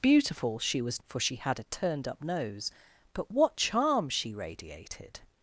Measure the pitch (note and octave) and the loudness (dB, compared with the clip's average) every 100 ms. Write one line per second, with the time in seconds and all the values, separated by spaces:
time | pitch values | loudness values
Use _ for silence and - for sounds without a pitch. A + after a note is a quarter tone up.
0 | C4 D4 C#4+ - A#2+ A2 - C#3 A#2+ - | 10 8 6 -2 -2 -2 -2 0 -2 -4
1 | - B2 - B2 C#3 B2 - - F3+ D3 | -6 -2 -2 -2 -2 -2 -4 -2 -2 0
2 | C3 - D#3 F3+ A2+ G2+ - - - - | -4 -6 -4 -2 -2 -4 -10 -10 -20 -20
3 | _ - - A#3+ D4+ - - A3+ D4+ C4+ | _ -8 -2 2 2 2 0 2 2 2
4 | D#3+ - A#2 G#2 E2 E2 D#2+ D2+ - - | 0 -4 -6 -6 -8 -8 -14 -14 -14 -16
5 | - - - _ | -14 -18 -20 _